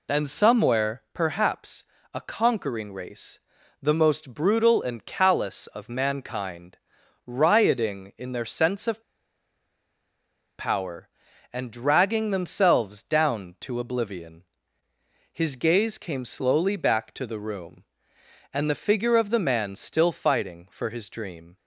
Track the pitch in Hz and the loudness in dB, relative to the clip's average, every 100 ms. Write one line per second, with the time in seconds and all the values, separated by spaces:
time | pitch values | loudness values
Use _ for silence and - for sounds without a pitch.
0 | - 147 147 - 214 247 151 113 107 113 | -2 -2 0 4 4 6 4 4 0 -4
1 | _ - 160 170 196 95 - - - _ | _ -2 -2 2 0 -2 -8 -10 -12 _
2 | _ 131 - - 233 226 143 113 104 95 | _ -10 -10 0 0 2 -4 -4 -6 -8
3 | 92 104 - - _ _ _ _ 139 160 | -10 -10 -12 -12 _ _ _ _ 0 4
4 | 156 143 135 117 170 226 226 226 123 117 | 4 4 -6 -2 2 4 4 4 0 -6
5 | - - 190 156 101 - - 107 101 123 | -12 2 2 4 0 -6 -8 -10 -6 -2
6 | 139 139 - 110 95 87 87 _ _ _ | -2 -4 -6 -6 -6 -8 -16 _ _ _
7 | _ _ - 123 160 214 196 123 110 98 | _ _ -10 2 4 6 4 2 -2 -4
8 | 95 - 127 123 117 - 165 196 - 214 | -14 -12 -6 -6 -6 0 0 2 -4 -4
9 | _ _ _ _ _ _ _ _ _ _ | _ _ _ _ _ _ _ _ _ _
10 | _ _ _ _ _ - 127 104 92 85 | _ _ _ _ _ -8 -2 -2 -2 -8
11 | - _ _ _ _ 123 127 117 127 156 | -14 _ _ _ _ -8 -8 -4 2 4
12 | 190 220 220 190 175 - 185 143 101 104 | 4 0 -2 -2 -2 2 4 4 2 -8
13 | - 151 156 110 90 90 - 120 120 123 | -2 2 2 0 -6 -12 -6 -6 -4 -4
14 | 107 92 82 82 _ _ _ _ _ _ | -4 -6 -10 -16 _ _ _ _ _ _
15 | _ _ _ - 160 131 160 180 220 - | _ _ _ -4 -4 0 2 2 2 -4
16 | - 135 123 - 127 147 185 202 139 110 | -4 -6 -4 -2 2 2 2 0 0 0
17 | - - 120 110 107 101 87 98 _ _ | -2 -10 -6 -6 -6 -8 -10 -18 _ _
18 | _ _ _ - _ 143 151 143 - 208 | _ _ _ -20 _ -2 -2 -2 0 2
19 | 233 233 208 226 160 120 101 98 - - | 4 2 2 0 0 0 -2 -6 -4 2
20 | 170 160 151 131 95 85 90 - 117 117 | 2 2 0 0 -2 -10 -18 -6 -6 -4
21 | 104 - 101 82 85 90 | -8 -8 -8 -10 -16 -20